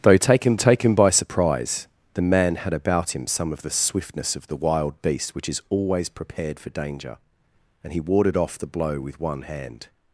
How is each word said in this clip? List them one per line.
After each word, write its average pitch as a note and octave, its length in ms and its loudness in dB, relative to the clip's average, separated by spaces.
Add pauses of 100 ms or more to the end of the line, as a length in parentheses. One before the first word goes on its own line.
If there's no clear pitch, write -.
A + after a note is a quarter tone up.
Though F#2+ 140 10
taken B2 380 4
taken A#2 400 4
by G2 160 8
surprise, D2+ 760 -2 (260)
the F#2 80 -2
man F2+ 340 2
had F2+ 160 -6
about E2+ 420 -2
him B1+ 140 -8
some E2 240 -4
of D2 100 -10
the D#2 80 -8
swiftness - 680 -4
of - 100 -14
the D2+ 80 -6
wild D2+ 460 -2
beast D2 340 -4
which - 140 -8
is C#2+ 180 -6
always F#2+ 400 -2
prepared D#2 500 -10
for - 120 -14
danger, C#2 480 -10 (640)
and D2+ 80 -14
he E2+ 80 -2
warded F#2 380 2
off E2 200 -2
the - 80 -8
blow D2+ 360 -4
with C#2 180 -12
one D2+ 220 -6
hand. C2 460 -14 (260)